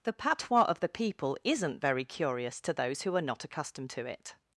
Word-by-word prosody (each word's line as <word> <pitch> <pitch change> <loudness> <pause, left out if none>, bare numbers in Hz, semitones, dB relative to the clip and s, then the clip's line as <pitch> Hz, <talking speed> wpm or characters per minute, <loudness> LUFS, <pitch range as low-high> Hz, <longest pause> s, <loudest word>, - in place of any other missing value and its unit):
The 225 - -1
patois 255 -5 +5
of 170 - +1
the 175 - +1
people 195 -12 -2
isn't 300 +6 +1
very 135 -2 +2
curious 125 -1 -2
to 170 - -1
those 135 -1 -1
who 190 -2 -1
are - - +3
not 125 -7 -3
accustomed 140 -4 -7
to - - -6
it. - - -10
150 Hz, 210 wpm, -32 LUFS, -, -, patois